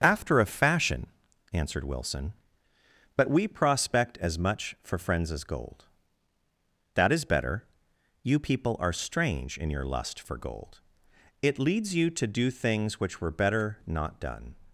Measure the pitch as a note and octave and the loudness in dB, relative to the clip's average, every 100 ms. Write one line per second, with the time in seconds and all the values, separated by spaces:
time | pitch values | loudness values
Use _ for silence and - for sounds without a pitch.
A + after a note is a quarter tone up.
0 | D3+ G#3 - C#3+ G#2 - C#3+ E3+ - A#1+ | 4 2 2 4 4 4 2 4 0 -2
1 | - _ _ _ _ E2+ D#2 D2+ C2+ B1+ | -6 _ _ _ _ -2 0 -2 -4 -6
2 | A#1 C#2 D2 - _ _ _ _ _ _ | -6 -6 -6 -8 _ _ _ _ _ _
3 | _ - D#3 D3 G#3 - D3 C#3 - A#2+ | _ 2 4 4 2 2 4 4 2 2
4 | B2 - E2+ E2 F2+ G#2+ - - - F#2 | 0 -2 -4 0 0 0 -6 -10 -6 -4
5 | - E2+ E2 E2 - C#2 A#1 - _ _ | 0 0 0 -4 -6 -8 -8 -16 _ _
6 | _ _ _ _ _ _ _ _ _ - | _ _ _ _ _ _ _ _ _ 2
7 | F#2 D#3+ C#3 D2 B1 G2 _ _ _ _ | 4 4 2 0 0 -6 _ _ _ _
8 | _ _ B2 D3 - C3 A#2+ A2 F2 E2 | _ _ 0 0 2 0 0 0 -2 -2
9 | - - E3 C#2+ C2 - D#2 C#2+ C2+ B1+ | -4 -2 -2 -2 -6 -4 -2 -2 -2 -4
10 | - - - A#1+ C2+ G#1 - - _ _ | -6 -12 -12 -8 -8 -10 -14 -20 _ _
11 | _ _ _ _ C#3+ C#3+ C#3 G#3 G#3 E3+ | _ _ _ _ -2 2 0 0 -2 0
12 | E3 E3 A2+ G#2+ B2+ B2+ A#2+ G#2+ G#2+ - | 0 0 -2 0 0 0 0 0 -2 -2
13 | F#2+ - E2+ D2+ G2+ A2 G#2+ G#2 - D#2+ | -6 -4 -6 0 0 2 -2 -6 -6 -4
14 | D#2 - C#2 A1 A#1+ - - | -4 -6 -8 -8 -14 -18 -20